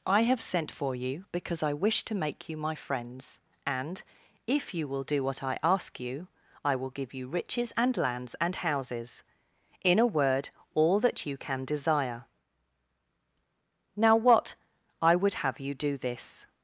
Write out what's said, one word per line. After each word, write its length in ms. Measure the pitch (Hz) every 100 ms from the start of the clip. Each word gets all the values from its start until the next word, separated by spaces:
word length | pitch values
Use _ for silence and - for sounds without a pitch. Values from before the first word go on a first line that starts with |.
I 180 | - 202
have 180 | 226 247
sent 300 | - 175 151
for 240 | - 139
you 300 | 127 127 151 196
because 300 | 175 - 170
I 120 | 151
wish 300 | 147 202 -
to 100 | -
make 340 | 208 156 - -
you 80 | 156
my 160 | 156
friends, 680 | 156 - 131 120 127 - - _ _ -
and, 340 | 131 143 190 - _ _ _ -
if 260 | 277 -
you 140 | 170 143
will 160 | 139
do 200 | 135 147
what 200 | 135 131
I 160 | 135 -
ask 380 | 160 190 - -
you, 280 | 123 135 180 _ _ -
I 100 | 147 131
will 140 | 131
give 240 | 127 131
you 140 | 131 127
riches 460 | 175 - - 240 -
and 220 | 247 233
lands 360 | 135 123 123 -
and 160 | 175 185
houses 680 | 170 143 127 120 117 - _ _ _ _ _ _
in 180 | 185 190
a 60 | 240
word, 440 | 160 139 131 - _ _
all 260 | 151 160 202
that 260 | 240 - 147
you 100 | 139
can 300 | - 131 131
desire. 600 | 151 151 151 131 117 - _ _ _ _ _ _ _ _ _ _ _ _ _ _ _ _ -
Now 200 | 220 220
what 400 | 233 226 - - _ _ _ _
I 140 | 165 175
would 200 | 196 -
have 240 | 139 -
you 140 | 139
do 240 | 139 147 139
this. 480 | 123 123 - - - _